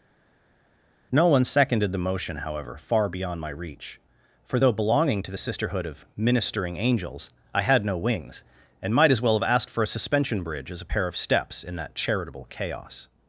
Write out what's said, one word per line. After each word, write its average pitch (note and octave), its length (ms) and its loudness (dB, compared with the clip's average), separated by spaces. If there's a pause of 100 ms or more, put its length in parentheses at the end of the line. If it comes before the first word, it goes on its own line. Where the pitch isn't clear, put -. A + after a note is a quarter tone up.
(1120)
No D#3 140 6
one C#3 160 6
seconded A#2+ 480 4
the F#2 80 -2
motion, F2+ 400 -2
however, D2 400 -6
far G#2+ 300 2
beyond F2+ 320 -4
my D#2 100 -6
reach; D#2 500 -12 (440)
for B2 160 0
though B2 140 6
belonging A2 500 2
to F#2 80 -8
the F#2+ 80 -6
sisterhood F#2 500 -2
of D2+ 180 -10 (120)
"ministering G#2+ 580 0
angels," F2 560 -2 (240)
I G2+ 60 2
had A2+ 240 2
no G2 120 0
wings, F2 460 -4 (380)
and G2+ 120 -2
might C#3+ 200 6
as A2+ 80 2
well A2 180 2
have G2 100 0
asked B2 200 0
for A2+ 160 0
a - 80 -2
suspension A#2+ 500 0
bridge D2+ 260 -6
as F2 120 -8
a - 120 -6
pair F#2+ 160 2
of F2 80 -4
steps - 480 0
in F2 140 -8
that D#2+ 180 -8
charitable D#2 540 -4
chaos. - 600 -8 (200)